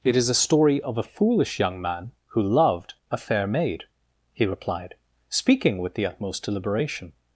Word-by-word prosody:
"It 125 -1 +3
is 125 -1 +4
a - - +2
story 150 +2 +5
of 130 -4 -6
a 115 - 0
foolish 210 - +1
young 90 0 0
man 85 +5 -6 0.2
who 115 - 0
loved 100 - +2 0.2
a - - -1
fair 105 -3 -1
maid," 105 - -2 0.5
he - - +1
replied, - - -6 0.3
speaking 260 - +3
with 90 0 -5
the - - -1
utmost 95 -3 -7
deliberation. 100 - -3
110 Hz, 170 wpm, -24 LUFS, 95-140 Hz, 0.5 s, story